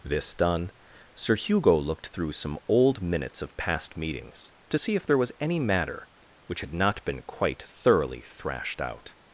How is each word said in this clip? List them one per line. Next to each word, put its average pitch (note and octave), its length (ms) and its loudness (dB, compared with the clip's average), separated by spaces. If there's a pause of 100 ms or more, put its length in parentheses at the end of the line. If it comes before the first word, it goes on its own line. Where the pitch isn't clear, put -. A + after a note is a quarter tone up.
This D2 300 -2
done. E2+ 380 0 (440)
Sir - 200 2
Hugo C#3+ 420 4
looked D2 300 -2
through E2 240 -4
some D2 360 -4
old B2 340 4
minutes F2 400 -4
of D#2 160 -10
past - 380 -4
meetings D#2 560 -8 (180)
to D3+ 100 2
see G#3+ 180 0
if - 100 -2
there C#3+ 120 4
was B2 220 0
any E3 200 -2
matter F#2+ 480 0 (400)
which - 140 -6
had D2 120 -8
not F#2+ 300 0
been C#2 240 -4
quite - 340 -2
thoroughly C#2 600 2
thrashed - 600 -8
out. A#1+ 320 -8 (200)